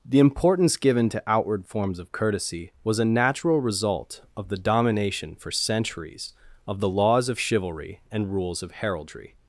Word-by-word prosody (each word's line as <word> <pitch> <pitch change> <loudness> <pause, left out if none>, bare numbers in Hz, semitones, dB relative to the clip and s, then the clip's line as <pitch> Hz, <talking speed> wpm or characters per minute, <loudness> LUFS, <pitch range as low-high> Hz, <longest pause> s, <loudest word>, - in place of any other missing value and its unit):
The 135 - +4
importance 170 +5 +5
given 120 -4 +3
to - - -6
outward 105 -3 +1
forms 95 -4 -4
of 90 0 -15
courtesy 95 -5 -3
was 110 +1 0
a 115 - +3
natural 130 +8 +3
result 105 -5 -2
of 105 -3 -10
the 100 - -4
domination 105 0 0
for - - -13
centuries 110 0 -2 0.3
of 100 -1 -7
the 100 -2 +1
laws 110 +6 +3
of 120 -3 -3
chivalry 90 -9 -2
and 105 -2 -4
rules 90 -3 -3
of - - -11
heraldry. 65 - -7
110 Hz, 165 wpm, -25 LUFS, 100-120 Hz, 0.3 s, importance